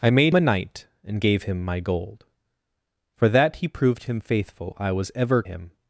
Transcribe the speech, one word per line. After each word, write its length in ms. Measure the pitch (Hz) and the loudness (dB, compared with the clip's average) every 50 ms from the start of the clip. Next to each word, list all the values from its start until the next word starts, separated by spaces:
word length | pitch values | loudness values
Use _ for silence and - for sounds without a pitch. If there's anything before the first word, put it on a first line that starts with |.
I 80 | - 117 | 4 4
made 240 | 123 131 147 160 156 | 4 4 4 4 4
a 60 | 180 | 4
knight, 460 | 170 139 104 95 92 - _ - - _ _ _ | 4 2 0 0 -2 -8 _ -20 -20 _ _ _
and 180 | _ - 107 104 | _ -8 -6 0
gave 240 | 107 104 101 98 - | 2 2 2 0 -2
him 200 | 101 92 90 90 | -6 -6 -4 -4
my 160 | 90 90 90 | -4 -6 -4
gold. 440 | 87 95 90 85 92 101 107 - _ _ _ _ _ _ _ _ _ _ _ _ _ _ _ _ _ _ _ | -4 -4 -4 -4 -6 -10 -16 -20 _ _ _ _ _ _ _ _ _ _ _ _ _ _ _ _ _ _ _
For 120 | _ 120 107 | _ 0 4
that 280 | 107 127 143 160 - | 4 4 2 2 0
he 120 | - 180 165 | -4 -8 -8
proved 360 | - - 135 127 120 - - | -4 0 0 0 0 0 -6
him 160 | - 120 113 | -8 -8 -8
faithful, 540 | - - 117 107 98 - _ _ 85 92 - | -4 -2 -2 -2 -2 -4 _ _ -12 -12 -8
I 160 | - 101 98 | -6 -4 -2
was 180 | 95 95 95 - - | -2 -2 -4 -6 -4
ever 280 | 127 127 120 131 120 | -4 0 0 0 0
him. 300 | - 95 87 85 85 82 _ _ _ | 0 -4 -12 -14 -16 -18 _ _ _